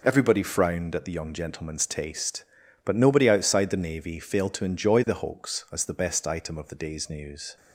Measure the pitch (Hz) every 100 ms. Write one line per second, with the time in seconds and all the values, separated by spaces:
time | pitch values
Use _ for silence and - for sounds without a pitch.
0 | 127 131 120 101 92 - 87 85 85 82
1 | - 85 78 80 82 - 80 78 - -
2 | 76 - - - _ _ _ _ - 101
3 | 135 139 123 104 - 101 98 95 85 80
4 | 85 82 - 101 95 - 95 90 104 113
5 | 120 98 - - - - - - - -
6 | 90 - 73 82 - 80 76 - 80 78
7 | - 76 73 71 - - _